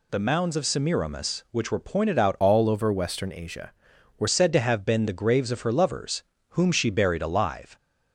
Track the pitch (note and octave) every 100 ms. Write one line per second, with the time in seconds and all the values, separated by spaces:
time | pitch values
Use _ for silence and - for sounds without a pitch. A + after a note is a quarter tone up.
0 | _ G#2 G#2 D#3+ F3+ D#3 C3+ C#3+ D3 D3+
1 | D#2 D2 - - _ A#2 G#2+ G2+ - G3
2 | G#3+ D3 G2+ - G2 G#2+ A2 G#2+ A2 F#2+
3 | F2 - F#2+ E2+ E2 - - _ _ _
4 | _ _ G#2+ - F3+ D3+ A#2+ A2+ G2 A2+
5 | G#2 F2+ G#2+ C3 A#2+ A#2+ A#2 B2+ F#3 A#1
6 | - - _ _ _ - F#3 D#3+ A#2+ F#2+
7 | F#2+ E2 D#2+ F2+ F#2 C2+ - - _ _
8 | _